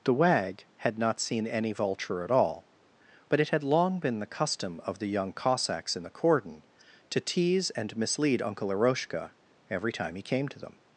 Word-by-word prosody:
The 130 - +4
wag 120 - +3
had 115 -2 -1
not 115 -1 +1
seen 110 -3 0
any 110 -1 -1
vulture 95 -3 -2
at 85 - -5
all, - - +3 0.6
but 145 - +4
it 150 - +2
had 155 -2 +1
long 175 +6 +3
been 130 -9 -1
the 105 - -6
custom 100 - -2
of - - -6
the 105 - -4
young 95 -2 -2
Cossacks 130 -6 0
in 90 - -8
the 85 - -11
cordon 145 - +1 0.4
to - - +1
tease 180 +1 +2
and 110 -4 -6
mislead 120 +3 +2
Uncle 105 -2 -4
Eroshka 120 +7 0 0.4
every - - -2
time 85 - -5
he 100 - -9
came 135 +6 -1
to - - -15
them. - - -15
115 Hz, 190 wpm, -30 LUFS, 100-150 Hz, 0.6 s, The